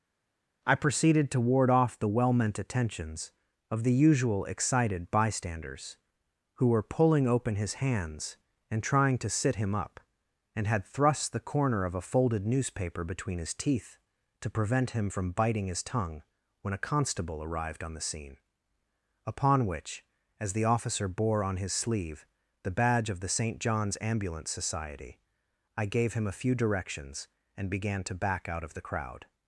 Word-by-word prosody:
I -, -, +6 dB
proceeded 155 Hz, -4 st, +4 dB
to 130 Hz, -, +1 dB
ward 130 Hz, +2 st, +5 dB
off 125 Hz, -2 st, +4 dB
the 110 Hz, -, 0 dB
well 125 Hz, +4 st, +3 dB
meant 110 Hz, -4 st, +2 dB
attentions 95 Hz, -8 st, -4 dB, 0.4 s
of 110 Hz, +1 st, -3 dB
the 125 Hz, 0 st, +4 dB
usual 125 Hz, -8 st, +5 dB
excited 105 Hz, -10 st, 0 dB
bystanders, 85 Hz, -10 st, -2 dB, 0.6 s
who 125 Hz, -, +3 dB
were 110 Hz, -3 st, +3 dB
pulling 155 Hz, -1 st, +4 dB
open 120 Hz, -3 st, +1 dB
his 105 Hz, -3 st, -2 dB
hands 95 Hz, -, -3 dB, 0.3 s
and 110 Hz, 0 st, -1 dB
trying 135 Hz, +1 st, +4 dB
to 115 Hz, -, -4 dB
sit 135 Hz, +6 st, +2 dB
him 105 Hz, -1 st, -2 dB
up, 105 Hz, -, -5 dB, 0.6 s
and 110 Hz, -2 st, -3 dB
had 105 Hz, -4 st, +1 dB
thrust 145 Hz, +7 st, +2 dB
the 115 Hz, -, -3 dB
corner 130 Hz, -10 st, +1 dB
of 90 Hz, +1 st, -3 dB
a -, -, -3 dB
folded 115 Hz, 0 st, +1 dB
newspaper 105 Hz, -9 st, -2 dB
between 90 Hz, +1 st, -6 dB
his 80 Hz, 0 st, -4 dB
teeth 140 Hz, -4 st, -2 dB, 0.4 s
to -, -, -6 dB
prevent 125 Hz, +3 st, +1 dB
him 105 Hz, -4 st, -2 dB
from 90 Hz, -1 st, -4 dB
biting 110 Hz, -1 st, +1 dB
his 90 Hz, -1 st, -3 dB
tongue 80 Hz, -2 st, -4 dB, 0.4 s
when 100 Hz, -1 st, -4 dB
a -, -, -7 dB
constable 95 Hz, -, -1 dB
arrived 80 Hz, 0 st, -6 dB
on 80 Hz, 0 st, -8 dB
the 75 Hz, -, -13 dB
scene; 70 Hz, -5 st, -5 dB, 0.9 s
upon 135 Hz, +3 st, +3 dB
which, 85 Hz, -7 st, -6 dB, 0.3 s
as 105 Hz, -3 st, -3 dB
the 110 Hz, 0 st, 0 dB
officer 115 Hz, -3 st, +1 dB
bore 110 Hz, +3 st, +1 dB
on 95 Hz, 0 st, -2 dB
his 95 Hz, -2 st, -4 dB
sleeve 95 Hz, -, -2 dB, 0.4 s
the -, -, -3 dB
badge 120 Hz, +2 st, +3 dB
of 95 Hz, -4 st, -5 dB
the 95 Hz, -, -6 dB
Saint 115 Hz, +3 st, 0 dB
John's 110 Hz, -4 st, 0 dB
Ambulance 100 Hz, -8 st, -3 dB
Society, 70 Hz, -5 st, -5 dB, 0.5 s
I 105 Hz, -2 st, -2 dB
gave 115 Hz, +2 st, +1 dB
him 110 Hz, -3 st, -2 dB
a 100 Hz, -, -4 dB
few 125 Hz, +7 st, 0 dB
directions 100 Hz, -, -3 dB, 0.3 s
and 95 Hz, -1 st, -6 dB
began 100 Hz, -1 st, -3 dB
to -, -, -5 dB
back 95 Hz, -1 st, -2 dB
out 85 Hz, -1 st, -5 dB
of 80 Hz, -, -13 dB
the -, -, -10 dB
crowd. -, -, -8 dB
105 Hz, 170 wpm, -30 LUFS, 90-120 Hz, 0.9 s, I